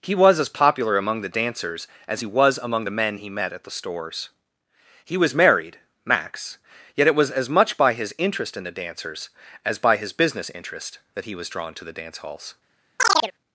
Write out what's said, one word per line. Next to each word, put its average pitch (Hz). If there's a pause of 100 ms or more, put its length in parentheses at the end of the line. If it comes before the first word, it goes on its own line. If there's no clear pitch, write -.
He 190
was 185
as 143
popular 127
among 107
the 95
dancers 110 (200)
as 110
he 120
was 127
among 113
the 98
men 107
he 101
met 98
at 90
the -
stores. 85 (760)
He 170
was 160
married, 120 (260)
Max, - (360)
yet 143
it 156
was 147
as 123
much 185
by 131
his 113
interest 165
in 95
the 87
dancers 85 (340)
as 110
by 113
his 101
business 143
interest - (160)
that 98
he 107
was 87
drawn 82
to -
the 82
dance 82
halls. - (1000)